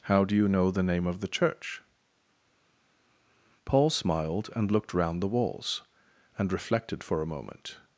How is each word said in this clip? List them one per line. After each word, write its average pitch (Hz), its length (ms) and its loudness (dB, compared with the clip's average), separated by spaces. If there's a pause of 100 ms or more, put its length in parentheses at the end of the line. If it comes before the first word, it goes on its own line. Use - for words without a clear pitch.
"How 98 200 6
do 101 100 0
you 104 120 6
know 95 240 4
the 92 120 0
name 87 220 2
of 90 160 -2
the 101 60 -4
church?" - 560 -4 (1800)
Paul 143 240 4
smiled 80 640 -2
and 104 160 0
looked 104 240 0
round 85 280 0
the 98 100 -2
walls, - 500 -4 (560)
and 95 120 0
reflected - 540 -2
for 80 180 -2
a 78 60 -4
moment. 71 520 -10 (200)